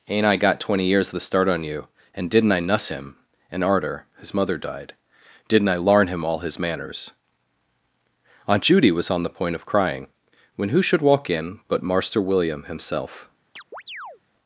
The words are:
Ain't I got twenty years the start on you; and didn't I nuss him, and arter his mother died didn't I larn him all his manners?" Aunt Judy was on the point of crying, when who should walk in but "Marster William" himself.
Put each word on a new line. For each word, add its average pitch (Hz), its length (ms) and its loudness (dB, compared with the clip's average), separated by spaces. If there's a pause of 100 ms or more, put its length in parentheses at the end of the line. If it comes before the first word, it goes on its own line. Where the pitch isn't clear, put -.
Ain't 104 180 0
I 101 100 4
got 95 240 2
twenty 98 260 0
years 95 260 2
the 90 80 -6
start 95 280 0
on 85 160 0
you; 76 240 -8 (260)
and 92 160 -6
didn't 110 220 4
I 90 80 2
nuss 90 300 0
him, 69 300 -10 (340)
and 90 140 -4
arter 78 420 -2 (120)
his - 160 -14
mother 92 240 -2
died 69 360 -12 (540)
didn't 104 220 4
I 90 60 2
larn 98 320 6
him 87 160 -4
all 80 160 -2
his 82 180 -6
manners?" 78 540 -6 (1300)
Aunt 101 160 2
Judy 156 300 6
was 85 180 -2
on 87 120 0
the 85 80 -4
point 85 260 -4
of - 100 -12
crying, 78 420 0 (480)
when 101 120 -4
who 151 140 2
should 175 200 0
walk 139 280 2
in 85 380 -4
but - 140 -2
"Marster 92 380 0
William" 90 440 0
himself. - 640 -6 (1160)